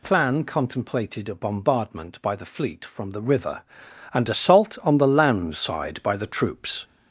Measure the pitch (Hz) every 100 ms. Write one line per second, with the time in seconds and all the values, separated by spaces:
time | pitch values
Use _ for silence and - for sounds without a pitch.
0 | - 175 135 143 156 151 127 131 127 127
1 | 104 - 101 98 104 101 98 123 107 82
2 | 85 - 101 101 101 - 135 - - -
3 | 98 101 117 143 76 71 _ - - -
4 | - 127 113 - - 190 214 - 160 147
5 | 139 143 151 104 85 76 - 82 73 -
6 | 104 101 107 - 104 - - - - _
7 | _